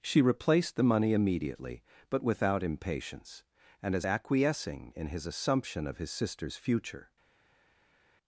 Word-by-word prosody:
She 155 Hz, -, +5 dB
replaced 155 Hz, +6 st, +3 dB
the 115 Hz, -, +3 dB
money 110 Hz, -3 st, +5 dB
immediately, 75 Hz, -, -1 dB, 0.3 s
but 135 Hz, 0 st, -1 dB
without 100 Hz, -4 st, +1 dB
impatience, 80 Hz, -5 st, -6 dB, 0.4 s
and 100 Hz, -1 st, -2 dB
as 95 Hz, 0 st, -1 dB
acquiescing 110 Hz, -, 0 dB
in 80 Hz, -2 st, -7 dB
his 85 Hz, +2 st, -7 dB
assumption 120 Hz, -, -1 dB
of 70 Hz, -, -7 dB
his -, -, -6 dB
sister's -, -, -5 dB
future. 120 Hz, -3 st, -3 dB
100 Hz, 130 wpm, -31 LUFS, 80-125 Hz, 0.4 s, She